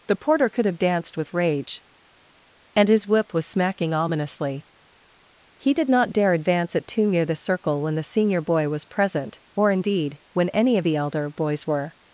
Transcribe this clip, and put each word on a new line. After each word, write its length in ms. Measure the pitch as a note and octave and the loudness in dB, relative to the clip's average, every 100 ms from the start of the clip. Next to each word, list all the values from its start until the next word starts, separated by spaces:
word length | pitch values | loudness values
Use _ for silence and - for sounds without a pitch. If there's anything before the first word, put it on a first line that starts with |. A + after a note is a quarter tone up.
| - | -2
The 80 | |
porter 340 | G3+ - D#4 B3 | -2 2 2 2
could 180 | - | 2
have 140 | G#3 E3+ | -2 0
danced 380 | F3+ F3 - - | 0 0 -4 -8
with 160 | D#3 | -4
rage; 500 | E3+ F3 C#3+ - - _ _ _ _ _ _ _ _ _ | 0 0 0 -4 -12 _ _ _ _ _ _ _ _ _
and 140 | - G#3 | 2 4
his 180 | A3 G3+ | 4 4
whip 260 | G#3+ G#3+ | 0 0
was 120 | E3 | -4
smacking 480 | - F#3+ F3+ F#3+ D#3+ | -2 -2 -2 -2 -2
ominously. 720 | D#3 E3 D#3+ C#3+ - C#3+ C#3 - _ _ _ _ _ _ _ _ _ | 0 0 -2 -4 -4 -6 -6 -12 _ _ _ _ _ _ _ _ _
He 160 | C#4 | 0
did 160 | C#4+ C4+ | 2 2
not 240 | B3 A3+ | 2 2
dare 200 | G#3 G3+ | 2 2
advance 420 | E3+ D#3 F3 E3+ | 2 2 0 0
it 120 | E3+ - | -4 -2
too 220 | - G#3 | 0 2
near 160 | F3 | 2
the 100 | D#3+ | 0
circle 460 | D#3 - F3+ - D3 | -2 -2 -2 -2 -2
when 140 | D3+ | -2
the 80 | D#3 | -4
senior 380 | D3+ A3 G#3+ F3+ | -2 0 2 0
boy 280 | D#3 E3 D3 | 0 0 0
was 160 | D3+ | -4
present, 560 | - - G3 D3+ C#3 - _ | -6 -2 -2 -2 -6 -14 _
or 160 | - G#3 | 0 2
indeed, 500 | F#3+ G3+ G3 D3 C#3+ _ | 2 0 -2 -2 -6 _
when 180 | F3+ F3 | -2 0
any 260 | - B3 A3 | 2 2 2
of 80 | |
the 140 | E3 D3+ | 2 0
elder 320 | D3 D#3 D3 | -2 -4 -6
boys 380 | D3 D#3 D3 - | -4 -4 -2 -2
were. 280 | D3 D3 _ _ | -2 -4 _ _